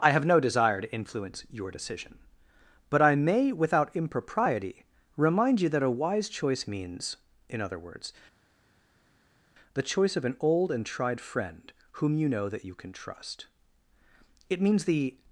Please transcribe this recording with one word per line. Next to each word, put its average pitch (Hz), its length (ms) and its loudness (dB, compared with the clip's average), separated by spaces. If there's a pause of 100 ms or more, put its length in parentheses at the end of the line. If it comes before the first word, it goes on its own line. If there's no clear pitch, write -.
I 151 100 6
have 147 140 2
no 170 140 6
desire 113 420 2
to 110 100 -8
influence 104 600 -8
your 98 180 -8
decision; - 480 -12 (720)
but 147 140 6
I 147 100 10
may, 185 380 4
without 160 440 2
impropriety, 151 880 -2 (300)
remind 196 460 4
you 170 80 2
that 147 140 2
a 127 120 2
wise 196 320 -2
choice - 400 -2
means, 92 500 -8 (300)
in 113 140 -6
other 92 160 -6
words, 85 340 -14 (1600)
the 131 80 -2
choice 196 340 0
of 143 80 -4
an 120 160 -4
old 165 320 0
and 113 140 -4
tried 123 340 -6
friend 87 500 -8 (220)
whom 151 220 -2
you 156 160 0
know 101 180 -2
that 101 160 -8
you 92 100 -12
can 92 200 -16
trust." - 520 -14 (1000)
"It 180 140 -2
means 202 240 2
the 147 320 0 (140)